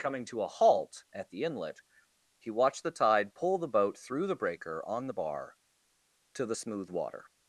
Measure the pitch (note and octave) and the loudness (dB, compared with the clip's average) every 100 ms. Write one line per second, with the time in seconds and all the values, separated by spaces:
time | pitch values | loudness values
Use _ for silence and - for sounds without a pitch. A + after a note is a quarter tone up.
0 | C#3+ C3+ A#2 A#2+ F#2 - F3 - - - | -4 -4 -6 -4 -4 4 6 6 0 -12
1 | _ G2 F#2+ F2+ D#3+ B2+ D#2+ - _ _ | _ -12 -10 -6 -4 -4 -8 -10 _ _
2 | _ _ _ _ A#2 G#2+ C3 - E3+ - | _ _ _ _ -6 4 4 4 -8 2
3 | A2+ G#2+ G#2 - F3 F#3+ E3 G#2+ G2+ - | 6 6 2 -2 -2 0 2 4 2 0
4 | - C3+ G3 F3 F#2 E2+ E2 D#2+ - A2+ | -8 -4 -2 -2 -2 -4 -8 -8 -4 -6
5 | C3 G2 D#2+ D2 C2+ _ _ _ _ _ | -4 -4 -4 -4 -8 _ _ _ _ _
6 | _ _ _ - A#2 A2+ A#2 G#2 F2+ F2 | _ _ _ -6 -4 -4 -4 -8 -4 -4
7 | B1+ - - _ | -4 -8 -18 _